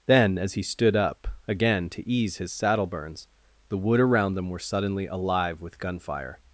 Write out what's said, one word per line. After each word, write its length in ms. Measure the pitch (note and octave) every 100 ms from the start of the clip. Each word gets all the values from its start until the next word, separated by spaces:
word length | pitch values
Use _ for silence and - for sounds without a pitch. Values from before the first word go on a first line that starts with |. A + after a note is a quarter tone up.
Then, 320 | - C3 G#2 F#2
as 160 | F#2
he 100 | A2
stood 320 | F#2+ - A2+
up 320 | G#2 F#2 - - - -
again 420 | F#2+ A2+ G2+ F2
to 200 | - -
ease 300 | B2 G#2+ -
his 140 | F2+
saddle 340 | - G2+ A2 F#2
burns, 420 | E2+ D2+ D2+ - _ _ _ _
the 100 | G2
wood 220 | G#2 A#2
around 340 | B2+ A#2 G2
them 160 | F#2+ F#2
were 80 | F2+
suddenly 480 | - G2+ G2+ G2 F#2+
alive 540 | F#2 F#2 F#2 F2 E2
with 180 | E2+ -
gunfire! 640 | F#2 F2+ - C#2+ C2 - _